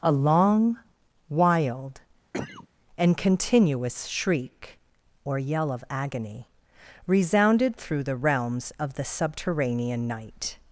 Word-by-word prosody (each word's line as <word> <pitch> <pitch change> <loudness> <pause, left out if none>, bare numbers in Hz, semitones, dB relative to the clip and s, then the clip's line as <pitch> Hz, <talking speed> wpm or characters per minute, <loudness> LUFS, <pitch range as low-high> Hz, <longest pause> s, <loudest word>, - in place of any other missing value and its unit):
A 165 - +4
long, 190 +11 +4 0.5
wild, 145 -5 +1 1.0
and 175 0 +4
continuous 185 - +2
shriek, 160 - -3 0.4
or 135 -1 -3
yell 150 +2 -2
of 125 0 -8
agony, 125 -5 -7 0.6
resounded 210 +6 +4
through 150 -3 -4
the 135 -1 -4
realms 125 -3 -1
of 145 -3 -5
the 140 - -4
subterranean 125 -7 -3
Night. 110 -2 -7
145 Hz, 100 wpm, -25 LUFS, 125-175 Hz, 1.0 s, A